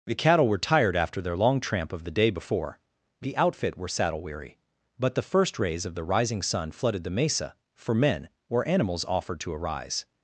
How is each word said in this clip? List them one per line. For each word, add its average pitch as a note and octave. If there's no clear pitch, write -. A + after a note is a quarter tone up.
The A#2
cattle D#3
were G#2
tired A#2
after F2
their F2
long B2
tramp F2+
of E2+
the E2+
day G#2+
before, E2
the C3+
outfit D3
were F2+
saddle E2
weary, D2
but B2
the A#2+
first -
rays F2
of F2
the E2
rising G#2
sun E2
flooded G2+
the E2+
mesa G#2+
for -
men A2
or A#2+
animals G#2
offered F2+
to F2
arise. D#2